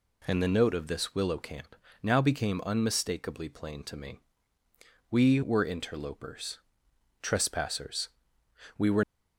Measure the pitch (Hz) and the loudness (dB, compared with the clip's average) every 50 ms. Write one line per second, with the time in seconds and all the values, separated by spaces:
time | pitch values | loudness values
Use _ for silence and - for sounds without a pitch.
0 | _ _ _ _ - - 95 90 90 90 92 107 120 113 92 85 78 78 85 80 | _ _ _ _ -4 -2 0 2 2 4 4 4 4 4 2 -2 -4 -4 -4 -4
1 | - - _ 95 98 90 80 73 - - - 69 - _ - _ _ - - _ | -4 -4 _ -2 0 0 -2 -4 -6 -12 -12 -14 -14 _ -20 _ _ -20 -16 _
2 | - 104 120 135 135 143 139 - 113 104 95 90 - 98 107 113 113 110 - - | 0 2 2 4 4 4 2 2 0 -2 -2 -2 -2 -2 0 0 0 2 0 -2
3 | - - 90 82 - - 76 - 82 78 - - - 78 76 71 71 - - 73 | -2 -2 -4 -4 -4 -8 -8 -8 -10 -10 -10 -10 -10 -10 -10 -10 -12 -12 -12 -12
4 | 69 69 - - _ _ _ _ _ _ _ _ _ _ _ _ - - _ _ | -12 -12 -14 -16 _ _ _ _ _ _ _ _ _ _ _ _ -20 -20 _ _
5 | _ _ - 120 127 131 135 139 135 - 117 107 98 78 90 85 - - 85 76 | _ _ 4 6 8 8 6 4 2 2 2 2 2 2 -2 -6 -6 -8 -8 -8
6 | 73 71 67 _ - - - - - - - - _ _ _ _ _ _ _ _ | -8 -8 -8 _ -12 -14 -12 -10 -10 -12 -12 -12 _ _ _ _ _ _ _ _
7 | _ _ _ _ - - 113 98 - - - 85 78 - - - - - - - | _ _ _ _ -2 0 2 2 2 0 -2 -4 -4 -4 -6 -8 -8 -6 -6 -6
8 | - - _ _ _ _ _ _ _ _ _ _ - - - - 104 104 101 107 | -6 -8 _ _ _ _ _ _ _ _ _ _ -20 -20 -4 0 2 2 4 2
9 | 101 _ _ _ _ _ _ | 0 _ _ _ _ _ _